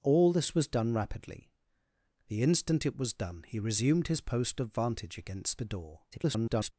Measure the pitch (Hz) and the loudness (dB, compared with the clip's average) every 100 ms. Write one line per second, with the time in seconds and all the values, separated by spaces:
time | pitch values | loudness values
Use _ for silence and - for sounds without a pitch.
0 | 139 156 175 175 - 170 143 123 113 117 | 4 6 6 4 0 -2 0 0 2 0
1 | 101 - - - _ _ _ _ _ _ | -2 -6 -10 -16 _ _ _ _ _ _
2 | _ _ _ 107 135 175 - 160 147 135 | _ _ _ 2 4 2 2 0 0 -2
3 | 127 - 92 85 - 110 110 104 127 165 | -6 -4 -8 -8 -8 -4 -2 2 4 2
4 | 165 160 - 123 123 - 117 - 117 117 | 2 -2 -2 -2 -2 -4 -4 -2 -2 -2
5 | - - - 95 - - 110 95 80 78 | -8 -12 -10 -8 -6 -6 -6 -6 -8 -18
6 | _ - 156 110 113 113 - | _ -2 0 0 0 0 0